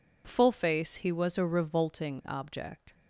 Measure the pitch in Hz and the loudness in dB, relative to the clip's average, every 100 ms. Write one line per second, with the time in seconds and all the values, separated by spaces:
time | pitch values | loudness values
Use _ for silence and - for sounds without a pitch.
0 | _ _ - - 247 - 170 156 165 - | _ _ -6 4 4 6 0 0 -2 -4
1 | 180 170 175 180 175 175 156 165 160 - | -2 0 0 0 0 0 2 0 0 -2
2 | 151 135 - 139 143 - - - - - | -6 -6 -8 -8 -8 -8 -10 -12 -20 -20